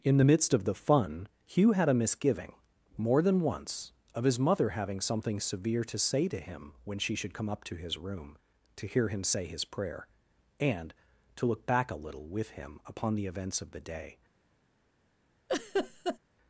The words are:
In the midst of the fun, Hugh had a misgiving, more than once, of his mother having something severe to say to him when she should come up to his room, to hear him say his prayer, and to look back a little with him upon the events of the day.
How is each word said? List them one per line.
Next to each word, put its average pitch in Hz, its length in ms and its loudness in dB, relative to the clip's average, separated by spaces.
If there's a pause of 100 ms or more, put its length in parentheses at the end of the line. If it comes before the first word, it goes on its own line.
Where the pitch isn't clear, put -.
In 139 140 6
the 135 80 8
midst 147 300 8
of 107 100 4
the 98 120 0
fun, 95 520 2 (180)
Hugh 214 280 4
had 175 160 4
a 135 40 4
misgiving, 117 640 0 (400)
more 120 260 4
than 185 200 4
once, 85 500 -4 (240)
of 120 80 -4
his 123 160 2
mother 139 300 2
having 98 320 -4
something 107 400 -2
severe 113 420 -2
to 110 160 -6
say 156 300 0
to 101 100 -6
him 73 360 -14 (100)
when 101 140 -8
she 110 160 -2
should 101 180 -8
come 107 160 -6
up 104 160 -6
to - 100 -10
his 82 220 -8
room, 82 400 -10 (400)
to 107 100 -8
hear 113 220 2
him 98 160 -4
say 95 200 0
his 80 200 -8
prayer, - 420 -8 (500)
and 90 360 -2 (420)
to - 100 -2
look 117 220 -2
back 123 240 2
a 85 60 -6
little 73 260 -12
with 98 280 -6
him 73 340 -14
upon 110 300 -4
the 104 100 -2
events 95 360 -6
of 85 120 -14
the 85 80 -12
day. 80 380 -12 (2250)